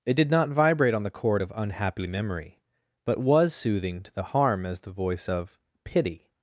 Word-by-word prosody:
It 125 Hz, +1 st, +2 dB
did 155 Hz, -1 st, +4 dB
not 165 Hz, -2 st, +4 dB
vibrate 150 Hz, -4 st, +5 dB
on 110 Hz, -2 st, -1 dB
the 100 Hz, -, -5 dB
chord 105 Hz, -2 st, 0 dB
of 95 Hz, 0 st, -4 dB
unhappy 100 Hz, -4 st, -4 dB
memory, 90 Hz, -3 st, -6 dB, 0.4 s
but -, -, 0 dB
was 155 Hz, +6 st, +5 dB
soothing 95 Hz, -8 st, -2 dB
to 105 Hz, -, -20 dB
the 95 Hz, -, -5 dB
harm 120 Hz, -4 st, +2 dB
as 90 Hz, 0 st, -7 dB
the 100 Hz, -, -14 dB
voice 90 Hz, -2 st, -4 dB
of 90 Hz, 0 st, -5 dB, 0.2 s
Pity. -, -, -2 dB
105 Hz, 195 wpm, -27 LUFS, 95-135 Hz, 0.4 s, vibrate